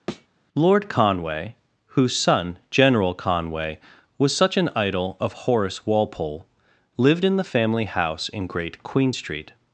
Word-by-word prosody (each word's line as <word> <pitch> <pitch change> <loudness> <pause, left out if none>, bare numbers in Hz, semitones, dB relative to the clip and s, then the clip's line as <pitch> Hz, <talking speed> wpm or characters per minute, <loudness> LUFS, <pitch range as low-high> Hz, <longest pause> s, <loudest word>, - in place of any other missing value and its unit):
Lord 200 +7 +4
Conway, 95 -2 0 0.3
whose 125 -3 +1
son, 90 0 +1
General 115 -10 +5
Conway, 80 -3 -3 0.4
was 140 0 +3
such 190 +5 +3
an 175 -5 +3
idol 95 -4 -1
of - - -5
Horace 105 -7 0
Walpole, 105 -8 -2 0.5
lived 150 +9 +4
in 190 0 +3
the 190 - +1
family 115 -9 0
house 80 -5 -3
in 95 -4 -7
Great 85 -2 -7
Queen 135 -2 0
Street. 75 -9 -8
105 Hz, 135 wpm, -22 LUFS, 85-135 Hz, 0.5 s, General